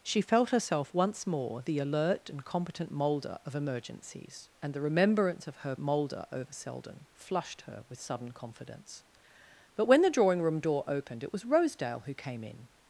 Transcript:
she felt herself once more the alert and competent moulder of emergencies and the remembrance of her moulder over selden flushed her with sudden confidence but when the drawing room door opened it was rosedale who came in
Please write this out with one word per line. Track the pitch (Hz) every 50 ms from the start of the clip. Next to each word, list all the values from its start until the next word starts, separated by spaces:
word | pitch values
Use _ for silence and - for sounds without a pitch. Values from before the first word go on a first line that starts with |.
| _
she | - - 220
felt | 190 - 226 233 247 -
herself | - 233 - - 170 151 143 - -
once | 175 180 208 214 - -
more | 190 170 143 127 110 110 120
the | 123 170 156
alert | 143 139 143 147 151 151 170 202 - -
and | - 151 143 -
competent | - - 180 175 175 - - 170 -
moulder | 156 147 143 147 147 143 - - - - -
of | 147 127
emergencies | 147 143 143 127 120 - - - - - - - - - - - - - - _ _
and | - 143 139
the | 143
remembrance | 143 151 156 165 190 208 220 208 202 180 165 - -
of | 156 139
her | - - 143 135
moulder | - 143 143 147 147 147 139 - - 82 -
over | - 127 127 -
selden | - - - 127 123 127 - - - - 143 _
flushed | _ - - - 185 175 165 - - -
her | - - 107 104 110 _
with | 127 -
sudden | - - 131 117 123 120
confidence | 120 - - 113 113 - 123 - 113 101 101 - - - _ _ _ _ _ - - - - - - - - _ _
but | - 214
when | 233 254 302
the | 359 381
drawing | 302 262 208 190 180 180
room | 165 165 160 156
door | 147 160 147 143 -
opened | - 143 143 - - 127 113 131
it | -
was | - 196 -
rosedale | 240 294 330 349 294 - - 135 123 127 117
who | - 143 135
came | - - 139 123 117 110
in | 107 113 120 123 - _ _ _